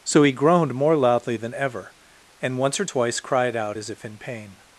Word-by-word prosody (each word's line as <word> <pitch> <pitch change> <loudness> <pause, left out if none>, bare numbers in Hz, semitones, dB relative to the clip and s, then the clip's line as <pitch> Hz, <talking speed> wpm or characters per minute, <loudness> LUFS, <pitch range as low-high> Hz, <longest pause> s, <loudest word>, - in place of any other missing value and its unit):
So 155 - +5
he 145 - +6
groaned 155 +2 +3
more 145 +5 +2
loudly 120 -3 +1
than 115 +2 -10
ever, 140 -3 -6 0.5
and 130 - -4
once 135 +1 0
or 200 - -1
twice 120 -9 -2
cried 125 -3 -1
out 105 -1 -5
as 110 +1 -9
if 105 -1 -13
in 110 -3 -14
pain. 105 -6 -13
125 Hz, 215 wpm, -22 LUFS, 115-140 Hz, 0.5 s, he